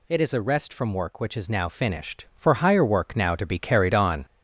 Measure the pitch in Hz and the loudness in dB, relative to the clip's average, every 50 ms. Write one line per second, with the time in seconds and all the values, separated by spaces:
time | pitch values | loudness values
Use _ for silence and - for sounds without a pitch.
0 | _ _ 170 160 160 135 - 120 98 - - 147 - - - - 127 110 98 92 | _ _ 0 0 0 0 0 -2 0 0 -2 -2 -2 -6 -6 -4 -4 -2 -2 -2
1 | 87 82 _ - 117 104 - 113 92 110 113 98 87 85 - - 135 110 90 76 | -4 -4 _ -8 -8 -6 -6 -6 -4 -2 -2 -2 -2 -4 -4 -4 -4 -4 -4 -4
2 | 76 - - - - - _ _ - 160 143 - 160 185 202 196 156 107 104 95 | -8 -12 -14 -14 -18 -20 _ _ 2 2 2 4 4 2 4 4 4 4 2 0
3 | - - - 113 98 87 87 82 101 85 95 82 - - 131 107 92 92 101 104 | 0 -2 -2 -2 0 0 -2 -2 -4 -4 -4 -6 -2 2 2 2 4 4 4 4
4 | 101 90 80 73 67 _ _ _ | 2 2 0 -4 -8 _ _ _